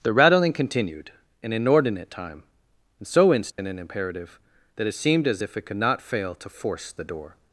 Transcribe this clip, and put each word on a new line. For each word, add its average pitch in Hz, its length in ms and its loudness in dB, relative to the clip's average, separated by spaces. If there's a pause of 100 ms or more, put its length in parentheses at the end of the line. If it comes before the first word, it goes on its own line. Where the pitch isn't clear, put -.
The 117 100 0
rattling 170 400 6
continued 101 580 -4 (320)
an 113 100 -6
inordinate 117 560 2
time, 80 340 -14 (540)
and - 100 -16
so 185 240 6
instant 101 360 -2
and 95 120 -8
imperative, 87 600 -8 (380)
that 110 100 -2
it 104 60 -2
seemed 156 340 2
as 107 160 -2
if 104 160 -8
it 104 60 -8
could 101 140 -10
not 117 240 0
fail 95 340 -6
to - 140 -16
force - 440 -8
the - 100 -12
door. 78 320 -12 (180)